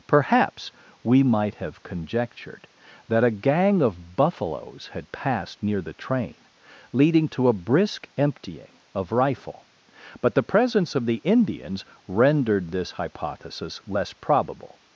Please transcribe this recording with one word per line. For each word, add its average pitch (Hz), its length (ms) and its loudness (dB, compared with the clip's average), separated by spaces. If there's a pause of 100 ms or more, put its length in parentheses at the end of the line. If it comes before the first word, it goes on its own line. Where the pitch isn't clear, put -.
Perhaps - 640 2 (320)
we 131 200 4
might 107 320 0
have 80 280 -10
conjectured, - 840 -8 (400)
that 113 160 2
a 120 80 4
gang 165 500 2
of 90 340 -2
buffaloes 80 760 -2
had 82 180 -10
passed - 520 -4
near 104 180 0
the 80 120 -8
train 120 420 -6 (560)
leading 156 380 4
to 127 180 2
a 120 60 6
brisk 113 540 0 (100)
emptying - 600 -4 (140)
of 95 180 -4
rifle. 123 540 -2 (540)
But - 160 0
the 131 80 4
presence 214 520 2
of 123 100 0
the 113 160 -2
Indians 98 640 0 (220)
rendered 110 640 2
this 90 200 -4
hypothesis - 920 -10
less 98 280 -4
probable. - 640 -2 (160)